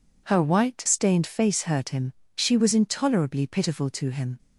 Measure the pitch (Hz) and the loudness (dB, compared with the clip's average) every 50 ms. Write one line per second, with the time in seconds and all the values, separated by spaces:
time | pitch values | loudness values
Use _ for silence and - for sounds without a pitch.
0 | _ _ _ _ _ - 202 185 156 147 170 202 233 254 - - - - - - | _ _ _ _ _ 0 2 2 4 4 4 2 2 0 -2 -6 -4 -2 -2 2
1 | - 196 185 175 165 - - - 226 214 180 - - 170 156 139 131 - 139 135 | 2 2 2 2 0 -2 -2 0 0 0 0 -2 -2 -2 -2 -2 -2 -4 -4 -4
2 | 127 131 - - - _ _ - - - 247 226 226 214 208 220 214 - - - | -4 -6 -8 -14 -20 _ _ -6 0 0 2 4 4 4 4 2 2 0 -2 -2
3 | 277 277 254 185 151 135 - 139 139 - - 196 185 170 151 - 143 135 - - | 0 0 2 2 0 0 -2 -4 -4 -2 -2 -2 -2 -2 -2 -2 -4 -4 -4 -4
4 | 143 131 127 139 127 123 123 - _ _ _ | -6 -4 -4 -4 -6 -6 -8 -10 _ _ _